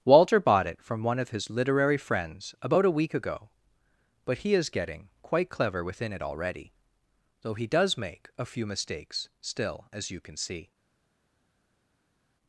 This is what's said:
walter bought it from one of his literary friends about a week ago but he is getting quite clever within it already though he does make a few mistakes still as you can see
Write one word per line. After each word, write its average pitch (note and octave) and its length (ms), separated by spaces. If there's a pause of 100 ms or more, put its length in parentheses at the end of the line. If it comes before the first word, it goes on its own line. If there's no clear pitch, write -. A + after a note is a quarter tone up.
walter E3+ 360
bought G2+ 260
it E2+ 160
from A2 220
one A#2+ 160
of B2 100
his G#2+ 200
literary C#3 480
friends F2+ 640
about E3+ 220
a F#3+ 60
week D#3 220
ago - 380 (760)
but B2+ 140
he G#3 160
is F3 160
getting E2 380 (120)
quite F3+ 300
clever F#2 320
within G2 280
it F2 120
already D#2 500 (680)
though A2+ 100
he A2 140
does F3 320
make F#2 360
a B2 100
few A#2 200
mistakes - 640 (120)
still - 500
as G#2 180
you F2+ 120
can D2+ 160
see - 320 (1800)